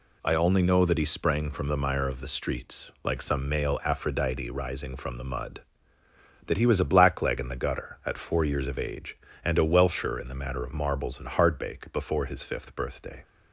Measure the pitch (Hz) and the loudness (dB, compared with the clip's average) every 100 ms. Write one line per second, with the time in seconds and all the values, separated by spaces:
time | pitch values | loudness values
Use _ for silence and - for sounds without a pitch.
0 | _ _ 78 80 87 95 90 92 87 78 | _ _ 0 4 4 4 6 6 4 4
1 | 76 - - 73 76 73 71 73 69 69 | 2 2 2 0 -2 -4 -2 0 0 0
2 | 67 64 67 - - 62 - - - _ | -2 -4 -2 -2 -2 -4 -6 -10 -10 _
3 | - 65 - 71 69 76 71 69 76 71 | -6 -4 -2 -2 0 0 0 -2 -2 -4
4 | 73 69 67 65 60 67 64 69 65 65 | -4 -2 -2 -4 -6 -6 -6 -6 -8 -8
5 | 64 60 65 60 55 55 _ _ _ _ | -8 -8 -6 -6 -8 -14 _ _ _ _
6 | _ _ - _ - 101 120 95 71 92 | _ _ -20 _ -4 2 4 4 6 8
7 | 90 - 69 64 64 64 71 65 - - | 8 6 -2 -2 -4 -2 -2 -2 -8 -8
8 | - - - 82 76 71 65 64 58 55 | -8 -6 -2 0 2 0 -2 -4 -6 -8
9 | - - - - 85 82 80 87 90 - | -12 -18 -20 -8 0 2 6 6 6 2
10 | 60 62 64 65 67 62 62 73 73 71 | -4 -6 -8 -6 -6 -4 -4 -2 -2 0
11 | 69 - 71 - 85 69 53 55 - 73 | -4 -6 -4 2 2 2 -8 -8 -6 -6
12 | - 78 69 65 - 58 - - 62 - | -2 -2 -2 -6 -6 -8 -8 -8 -8 -8
13 | - - - _ _ | -14 -14 -18 _ _